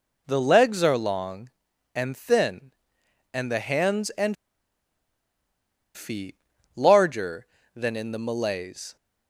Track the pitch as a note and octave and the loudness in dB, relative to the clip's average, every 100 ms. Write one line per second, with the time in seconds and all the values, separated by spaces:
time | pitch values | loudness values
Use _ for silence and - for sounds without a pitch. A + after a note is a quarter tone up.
0 | _ _ - C3+ C3 G3 B3 G3+ E3 B2+ | _ _ -4 -2 6 6 6 2 2 2
1 | G#2+ F#2+ F#2 F#2+ A#2+ _ _ _ _ B2 | -2 -4 -6 -12 -18 _ _ _ _ -6
2 | B2+ C3 - A#3 C3 F#2 C3+ _ _ _ | -6 -8 0 2 2 -4 -20 _ _ _
3 | _ _ _ B2+ B2+ A2+ A2 C#3 F#3 G#3 | _ _ _ -8 -4 -4 -2 0 0 -2
4 | G#3 - G#3 G#3 _ _ _ _ _ _ | -6 -4 -4 -4 _ _ _ _ _ _
5 | _ _ _ _ _ _ _ _ _ - | _ _ _ _ _ _ _ _ _ -18
6 | - G#2+ F#2+ _ _ _ _ - C#3+ G3+ | -10 -10 -10 _ _ _ _ 2 6 6
7 | F3+ A2+ F#2 E2 _ _ _ A#2+ A#2 A2+ | 6 -2 -8 -10 _ _ _ -4 -4 -4
8 | A2+ A2 A#2 A#2 A2 F#2+ F#2 - - - | -6 -6 -6 -2 -2 -4 -8 -14 -18 -18
9 | _ _ | _ _